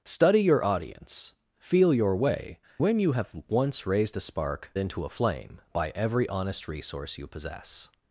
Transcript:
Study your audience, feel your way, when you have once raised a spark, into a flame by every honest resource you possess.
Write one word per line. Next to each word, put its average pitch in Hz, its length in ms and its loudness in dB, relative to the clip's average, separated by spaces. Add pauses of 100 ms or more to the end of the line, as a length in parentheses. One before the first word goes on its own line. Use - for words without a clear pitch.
Study 202 380 4
your 165 240 4
audience, - 680 -4 (260)
feel 180 340 4
your 104 220 4
way, 117 420 -2 (220)
when 214 200 2
you 180 120 2
have 120 220 -2 (140)
once 131 380 0
raised 104 280 2
a 98 60 -4
spark, - 560 -4
into 95 300 -2
a 71 40 -8
flame 87 520 -4 (100)
by 80 240 -4
every 110 320 0
honest 95 400 -4
resource 73 500 -8
you 69 100 -10
possess. - 600 -10 (240)